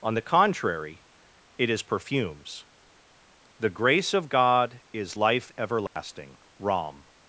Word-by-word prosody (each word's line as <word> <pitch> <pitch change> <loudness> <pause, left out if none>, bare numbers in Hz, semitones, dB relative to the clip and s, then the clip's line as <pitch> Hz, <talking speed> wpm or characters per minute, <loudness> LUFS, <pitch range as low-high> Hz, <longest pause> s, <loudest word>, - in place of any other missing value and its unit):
On 110 0 -1
the 115 - 0
contrary, 80 0 +1 0.6
It 120 - +2
is 110 -2 0
perfumes: 110 - -5 0.9
"The - - +1
grace 130 - +3
of 180 -7 0
God 125 -2 +3
is 105 -3 -7
life 110 +4 +1
everlasting" 100 - -6 0.2
(Rom. 70 -3 -4
115 Hz, 115 wpm, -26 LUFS, 85-125 Hz, 0.9 s, grace